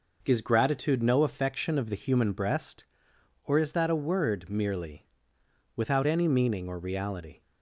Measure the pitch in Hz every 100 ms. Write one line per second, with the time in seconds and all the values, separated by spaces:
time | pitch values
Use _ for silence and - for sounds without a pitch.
0 | _ _ - 120 - 113 135 143 - 127
1 | 117 127 147 - 135 - - 147 110 104
2 | - 127 110 95 - 143 - - - _
3 | _ _ _ _ - 147 151 175 165 160
4 | 143 190 135 101 85 104 101 95 82 76
5 | _ _ _ _ _ _ _ - 113 135
6 | 139 165 170 127 123 101 90 90 90 95
7 | 101 92 80 - _ _